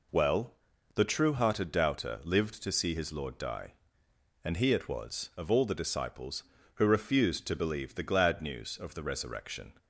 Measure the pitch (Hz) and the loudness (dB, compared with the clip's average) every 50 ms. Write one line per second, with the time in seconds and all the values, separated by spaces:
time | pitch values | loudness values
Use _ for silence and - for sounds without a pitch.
0 | _ _ - 82 76 71 78 98 120 - _ _ _ _ _ _ _ _ _ 104 | _ _ 2 4 4 4 4 0 -2 -4 _ _ _ _ _ _ _ _ _ 2
1 | 104 - - - 156 156 147 127 120 110 107 - 95 80 - 87 80 76 71 - | 2 2 2 2 2 2 2 2 2 2 2 0 -4 0 2 4 4 4 2 -2
2 | - 62 57 52 73 82 90 101 107 107 - - - 98 90 - - 87 82 80 | -6 -8 -8 -8 -4 2 2 2 2 2 -6 -8 -6 -4 -4 -2 -2 -2 -2 -2
3 | 76 - 78 73 69 65 64 _ 69 62 57 50 50 50 _ _ _ _ _ _ | -4 -6 -6 -6 -6 -6 -6 _ -6 -6 -6 -8 -10 -14 _ _ _ _ _ _
4 | _ _ _ _ _ _ _ _ _ 82 85 85 123 135 120 92 - - 67 58 | _ _ _ _ _ _ _ _ _ -4 0 2 4 4 2 2 0 -4 -6 -6
5 | 55 - - - - - _ - 82 78 110 127 135 104 92 76 80 - - 73 | -6 -8 -10 -10 -10 -10 _ -10 0 2 4 4 4 2 0 -4 -2 -4 -4 -4
6 | 64 60 - - 64 67 71 - - _ _ _ _ _ _ - 110 104 107 104 | -4 -6 -8 -10 -10 -10 -10 -12 -14 _ _ _ _ _ _ 2 4 6 6 4
7 | - - 135 135 120 90 80 - - - 92 73 85 80 76 71 67 - - - | 4 2 4 4 4 4 2 -2 -4 -4 -2 -2 0 -2 -2 -4 -6 -6 -8 -10
8 | 78 - 98 92 90 85 80 - 78 73 67 57 55 - - - - 82 - 85 | -4 2 4 4 6 4 4 0 -6 -8 -8 -8 -10 -12 -12 -10 -12 -10 -8 -6
9 | 76 71 67 - - 62 57 52 - - - - 50 - - - _ | -4 -4 -4 -4 -6 -8 -8 -10 -10 -10 -12 -12 -12 -16 -20 -20 _